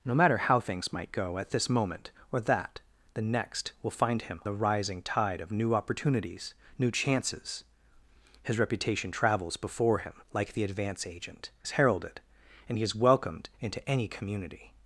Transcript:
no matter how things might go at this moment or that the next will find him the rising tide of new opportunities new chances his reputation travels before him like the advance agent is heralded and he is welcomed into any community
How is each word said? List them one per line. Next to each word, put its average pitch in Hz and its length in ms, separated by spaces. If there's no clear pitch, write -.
no 123 120
matter 151 220
how 123 220
things 92 360
might 87 180
go 92 280
at 98 100
this - 200
moment 107 420
or 131 100
that - 380
the 117 60
next 110 520
will 104 80
find 117 320
him 85 180
the 104 100
rising 101 500
tide 101 380
of 85 120
new 113 200
opportunities 110 840
new 123 100
chances - 720
his 110 160
reputation 104 540
travels 104 440
before 110 440
him - 140
like 104 220
the 110 100
advance 98 420
agent - 440
is - 100
heralded 110 480
and 113 100
he 107 60
is 101 120
welcomed 110 540
into - 280
any 127 200
community 98 640